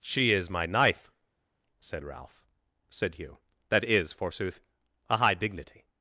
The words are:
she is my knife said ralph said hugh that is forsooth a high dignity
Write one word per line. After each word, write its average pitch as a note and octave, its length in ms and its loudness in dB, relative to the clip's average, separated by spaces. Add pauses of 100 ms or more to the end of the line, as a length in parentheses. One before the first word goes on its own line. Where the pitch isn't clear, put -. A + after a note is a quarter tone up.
she B2+ 300 0
is F#2+ 180 2
my F2 160 -2
knife G#2+ 460 2 (680)
said - 240 -10
ralph - 420 -16 (440)
said - 260 -4
hugh - 240 -14 (300)
that G#2 140 4
is G#2+ 300 2
forsooth F#2 480 -6 (480)
a A2+ 80 0
high A2 160 4
dignity F#2+ 540 -8 (140)